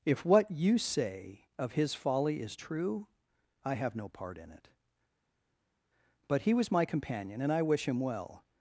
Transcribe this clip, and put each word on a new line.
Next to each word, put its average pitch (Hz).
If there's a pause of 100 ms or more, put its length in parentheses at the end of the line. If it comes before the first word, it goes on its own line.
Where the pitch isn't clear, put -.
"If 139
what 208
you 190
say 95 (140)
of 127
his 147
folly 147
is 107
true 185 (560)
I 135
have 113
no 104
part 90
in 82
it. - (1600)
But 139
he 220
was 240
my 170
companion 113
and 143
I 165
wish 151
him 123
well. 117 (160)